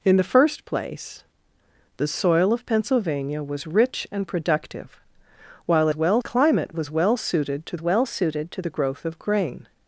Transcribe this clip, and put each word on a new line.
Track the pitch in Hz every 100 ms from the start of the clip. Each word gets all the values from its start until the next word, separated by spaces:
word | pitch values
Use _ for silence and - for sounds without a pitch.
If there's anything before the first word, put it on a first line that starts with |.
In | 196 185
the |
first | 185 254 294 -
place, | - 120 71 147 - - _ _ _ _ _ _ _ _
the | 147
soil | - 185 165 190
of | 233
Pennsylvania | - 220 214 262 180 143 139 147
was | 143 143 160
rich | 180 254 - -
and | 202 190
productive | 175 160 151 - - - - _ _ _ _ - - -
while | 165 156
well | 151 160 226
climate | - 240 302 214 -
was | 160 147
well | 156 185 240
suited | - 165 143 143 -
to | 165
well | 165 202 262
suited | - 165 151 160
to | -
the | 165
growth | 151 135 135
of | 165 165
grain. | - 208 160 127 - _